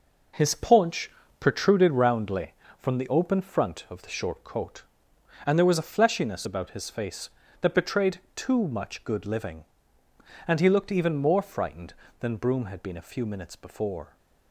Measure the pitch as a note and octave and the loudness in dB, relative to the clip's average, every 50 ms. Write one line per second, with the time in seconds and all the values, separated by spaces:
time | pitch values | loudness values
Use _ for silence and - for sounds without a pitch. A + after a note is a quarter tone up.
0 | _ _ _ _ _ _ - - D#3 C#3+ - - - - A#3+ A3 F3 E3 - - | _ _ _ _ _ _ 0 0 0 0 0 -6 4 6 6 6 6 2 -4 -8
1 | - - _ - _ _ _ _ - - - - - - G#3 F#3 F#3 F3 C#3+ B2 | -10 -12 _ -20 _ _ _ _ 0 0 0 4 2 4 6 6 6 4 6 4
2 | B2 B2 A#2+ A2+ G#2+ G2 G2 F#2 D#2+ - _ _ _ - - _ - C3+ B2+ B2 | 4 4 2 0 -2 -4 -4 -4 -6 -8 _ _ _ -20 -20 _ -4 -2 -2 -2
3 | C3 - B2+ D#3+ F3 - G3 F#3+ F#3 - - E3 B2+ F2+ D#2+ - - _ - F2+ | -2 0 0 0 2 2 0 -2 -2 -2 0 0 0 0 -4 -12 -14 _ -16 -16
4 | - - - - - F2+ E2 - _ - - A2+ G2 - _ - - _ _ _ | -14 -12 -8 -6 -4 -4 -6 -6 _ -10 -8 -8 -8 -8 _ -20 -20 _ _ _
5 | _ _ _ _ _ _ - - - C#3+ D3+ E3 F3+ F3+ F3 D#3+ D3+ - - - | _ _ _ _ _ _ -20 -6 -2 0 4 4 4 4 4 2 -2 -4 2 2
6 | A3 A3+ - - D#3+ A2+ F#2+ - - G2 F#2 F#2+ F2+ - - G#2 - - - - | 2 2 2 -2 -4 -4 -4 -8 -8 -6 -6 -6 -8 -6 -10 -12 -12 -10 -8 -6
7 | G#2+ F#2 - - - - _ _ _ _ _ _ - F3 - F3+ F3 - - G3+ | -8 -6 -8 -12 -16 -16 _ _ _ _ _ _ -2 0 0 0 -2 0 -2 0
8 | G3 F#3+ F#3 - _ _ _ - - - C4 B3 A3 D#3 A#2+ G2+ - - - - | 0 0 -2 -4 _ _ _ -10 -2 0 0 0 0 -2 -4 -6 -6 -8 -12 -12
9 | _ - A2 G#2 - G2+ A2 A2+ G#2+ F2+ D#2+ D#2+ D2+ _ _ _ _ _ _ _ | _ -4 -4 -4 -2 -4 -4 -4 -4 -8 -10 -12 -18 _ _ _ _ _ _ _
10 | _ _ _ _ _ - - - - - E3+ D3 F3 F#3 G3 G3+ G3 - G3+ F3+ | _ _ _ _ _ -20 -20 -12 -2 -2 2 4 4 4 4 4 0 0 -2 0
11 | E3 E3+ D#3+ C#3 C#3 D3 F3 G3 F#3+ - - - F#2+ D#2 - E2 F2 D#2 - - | 0 0 0 2 2 2 2 2 -2 -4 -4 -4 -4 -4 -6 -12 -16 -16 -16 -20
12 | - - _ _ - A#2+ A#2 G2+ - B2 C3 C3 A#2+ F#2 G2 F2+ - F#2 F2 E2+ | -20 -20 _ _ -6 -6 -4 -2 -2 -2 0 -2 -4 -8 -10 -10 -10 -10 -10 -10
13 | - - - C3 A#2+ G#2+ G#2 F#2+ F2 - - _ - - - - A2 G#2 F#2+ E2 | -12 -10 -8 -6 -6 -6 -6 -8 -10 -12 -14 _ -18 -20 -6 -4 -4 -4 -4 -8
14 | D2+ - _ _ _ _ _ _ _ _ | -12 -14 _ _ _ _ _ _ _ _